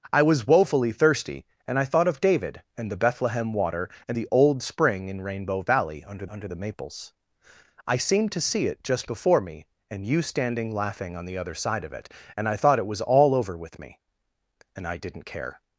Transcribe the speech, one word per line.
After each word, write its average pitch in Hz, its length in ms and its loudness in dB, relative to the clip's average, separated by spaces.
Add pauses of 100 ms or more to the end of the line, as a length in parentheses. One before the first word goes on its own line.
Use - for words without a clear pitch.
(100)
I 147 120 6
was 151 240 4
woefully 147 460 6
thirsty 123 520 2 (220)
and 127 100 -2
I 135 80 2
thought 165 220 2
of 170 120 -2
David 131 440 0 (120)
and 110 160 -6
the 101 60 -6
Bethlehem 117 560 0
water 90 340 -2 (200)
and 120 100 -4
the 117 180 -4
old 135 320 6
spring 98 440 0
in 95 140 -6
Rainbow 95 400 -4
Valley 92 420 0
under 101 220 -10
under 104 220 -12
the 90 80 -8
maples. 92 580 -10 (760)
I 123 80 0
seemed 202 340 0
to 170 100 -4
see 170 260 -2
it - 180 -6
just - 240 -2
before 143 340 2
me 82 240 -12 (240)
and 98 160 -8
you 147 160 0
standing 120 540 -4
laughing 101 420 -6
on 87 80 -8
the 92 140 -8
other 87 160 -8
side 110 300 -4
of 69 100 -12
it - 180 -12 (240)
and 107 100 -2
I 107 100 0
thought 143 220 4
it 98 60 -2
was 104 160 -6
all 139 320 6
over 104 240 0
with 82 220 -12
me. 69 200 -18 (800)
And 95 100 -8
I 85 120 -6
didn't 85 260 -10
care. - 380 -10 (160)